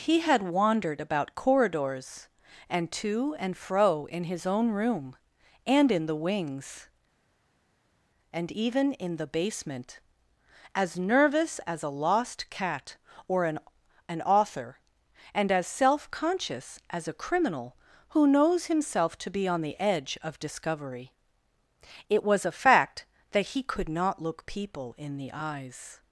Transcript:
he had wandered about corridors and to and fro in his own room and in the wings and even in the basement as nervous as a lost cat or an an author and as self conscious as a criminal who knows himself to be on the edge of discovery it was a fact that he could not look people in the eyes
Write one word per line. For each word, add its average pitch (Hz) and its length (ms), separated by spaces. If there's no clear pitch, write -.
he 330 200
had 302 200
wandered 185 580
about 151 360
corridors 165 920
and 170 260
to 240 440
and 190 180
fro 185 520
in 175 160
his 170 240
own 220 240
room 196 440
and 277 240
in 160 160
the 156 80
wings 156 720
and 170 180
even 254 420
in 175 240
the 156 100
basement 160 720
as 180 240
nervous 285 680
as 170 160
a 151 60
lost 165 600
cat 165 480
or 185 200
an 151 120
an 165 160
author 190 560
and 196 160
as 185 160
self 277 460
conscious - 680
as 170 180
a - 120
criminal 160 560
who 302 140
knows 302 420
himself 208 520
to - 120
be 190 180
on 170 120
the 151 200
edge 180 420
of 156 160
discovery 143 720
it 208 140
was 202 220
a 165 80
fact - 540
that 208 260
he 254 60
could 170 240
not 175 340
look 160 240
people 147 500
in 143 200
the 135 160
eyes 143 680